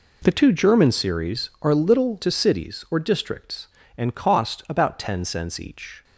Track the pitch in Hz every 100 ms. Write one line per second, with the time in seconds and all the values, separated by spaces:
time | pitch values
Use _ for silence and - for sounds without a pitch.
0 | _ _ - - 285 175 185 226 143 -
1 | 98 85 82 117 - _ 151 151 165 240
2 | 254 208 180 - 220 104 82 - - 160
3 | 165 190 - - - - - _ _ -
4 | 120 - 196 175 113 - - 160 151 -
5 | - 92 87 - 82 - 90 - - -
6 | _